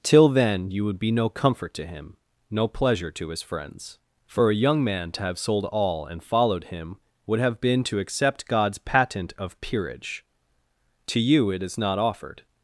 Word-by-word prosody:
Till 155 0 +9
then 105 -8 +2
you 100 +2 -2
would 100 -3 -3
be 110 +1 0
no 115 -1 +2
comfort 135 -1 0
to - - -7
him, - - -15 0.3
no 110 +1 0
pleasure 110 - 0
to 80 - -8
his 80 - -6
friends. - - -10 0.3
For 120 -2 +3
a 105 - +3
young 140 +6 +3
man 95 -7 -2
to - - -5
have 90 -2 -4
sold 105 -1 -1
all 95 -7 -1
and 85 +1 -12
followed 115 -8 +2
him 85 +2 -11 0.3
would 110 +1 +1
have 125 -3 0
been 125 0 +2
to 110 -3 -2
accept 135 +7 -1
God's 105 -4 +1
patent 105 -9 +1
of - - -9
peerage: - - -6 0.8
to 120 - +1
you 130 -2 +5
it 95 0 -4
is 95 +3 -7
not 100 -3 0
offered. 115 +1 -3
105 Hz, 190 wpm, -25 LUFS, 95-120 Hz, 0.8 s, Till